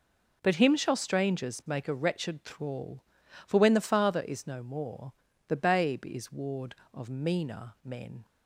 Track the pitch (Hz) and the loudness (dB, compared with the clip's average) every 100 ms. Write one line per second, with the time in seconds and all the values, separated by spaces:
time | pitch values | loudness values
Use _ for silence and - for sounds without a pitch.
0 | _ _ _ _ 190 165 262 294 - 269 | _ _ _ _ 0 6 6 6 2 0
1 | - 185 196 180 127 - - 143 147 135 | 0 0 2 0 -4 -8 -4 -4 -4 -2
2 | 165 - - 156 - - 147 131 135 131 | -2 -2 -8 -8 -14 -10 -8 -6 -8 -14
3 | _ _ _ - - 202 214 220 - 214 | _ _ _ -20 2 6 8 6 4 2
4 | 202 175 - 143 - 131 120 143 139 - | 4 0 -4 -8 -8 -10 -8 -8 -8 -10
5 | 135 _ _ _ _ 151 180 185 160 127 | -14 _ _ _ _ 0 4 4 2 -2
6 | - 127 - 139 139 135 127 - _ - | -6 -10 -10 -8 -6 -6 -8 -14 _ -12
7 | 117 131 156 180 147 107 117 - 127 123 | -8 -4 0 0 -2 -6 -12 -14 -12 -10
8 | 117 127 110 _ | -10 -14 -18 _